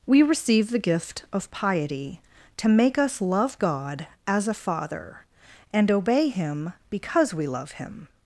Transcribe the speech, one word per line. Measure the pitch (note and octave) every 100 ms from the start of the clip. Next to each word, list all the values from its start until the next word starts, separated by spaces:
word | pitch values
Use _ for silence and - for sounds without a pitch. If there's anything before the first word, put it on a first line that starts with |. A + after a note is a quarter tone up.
| -
We | C4+
receive | D4 D#4+ - A3 G#3+
the | A#3+
gift | F3+ E3 - - -
of | G3 -
Piety | - G3 F3+ D3 C3+ C#3 - _ _ _ -
to | A3
make | A3 B3 C4+
us | C#4 -
love | F#3 F#3+ C4 -
God | F#3+ C#3 C#3 C#3+ D#3+ _ -
as | G3+ G#3
a |
Father | G#3 - D#3+ D3+ D#3 - - _ _ - - _
and | G#3 G#3
obey | G3+ G3 B3+ D#4
Him | F#3+ D#3 D3 D#3+ - _
because | G3+ - E4+ C#4+
we | D#3+ D3
love | B2+ C#3
Him. | - - - D#3+ _